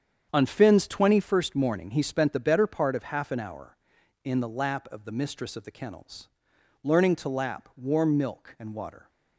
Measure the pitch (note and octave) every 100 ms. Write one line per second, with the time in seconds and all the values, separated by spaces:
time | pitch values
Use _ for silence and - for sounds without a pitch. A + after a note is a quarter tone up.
0 | _ _ _ D3 C3 - G#3+ G3+ - -
1 | G3 G#3 - F#3 E3 C#3 C3 G2+ E2 C3
2 | C#3+ - D3 C3 A#2+ E3 G#3+ - C#3+ B2+
3 | - D3 C#3+ B2+ G2+ D2 - _ _ _
4 | _ _ C3+ B2+ A#2 A#2 C#3 C#3 - G#2+
5 | G#2 A2+ C#3+ - A#2+ A2+ - - B2 F2
6 | - - - _ _ _ _ _ C#3 D#3+
7 | F#3 E3+ D3 C3 C3 G#2 _ - B2+ D#3
8 | D#3+ D3 C3+ - - - A2 G#2+ F2 G2
9 | _ _ _